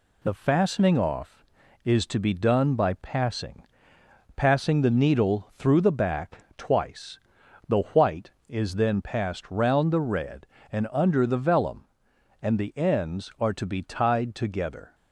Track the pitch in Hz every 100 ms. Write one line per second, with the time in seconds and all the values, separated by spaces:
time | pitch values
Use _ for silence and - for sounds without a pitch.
0 | _ _ - 101 - 147 190 - 190 156
1 | 85 67 - _ _ _ _ _ 120 117
2 | - 113 104 92 113 123 143 120 95 92
3 | - 135 123 - 62 - - _ _ _
4 | _ _ _ - 139 139 - 151 131 117
5 | 147 135 98 104 - _ 135 151 196 135
6 | 98 76 80 - _ - - 127 - -
7 | - - _ _ _ - - 107 - 160
8 | 131 82 - _ _ 117 104 92 113 101
9 | - 117 95 85 - 95 120 139 160 165
10 | 139 95 73 - - - - 107 110 127
11 | 185 143 123 127 139 170 87 55 _ _
12 | _ _ _ _ 107 110 104 - 175 135
13 | 82 90 - _ 110 101 98 92 - -
14 | 120 120 120 - 110 95 85 - - _
15 | _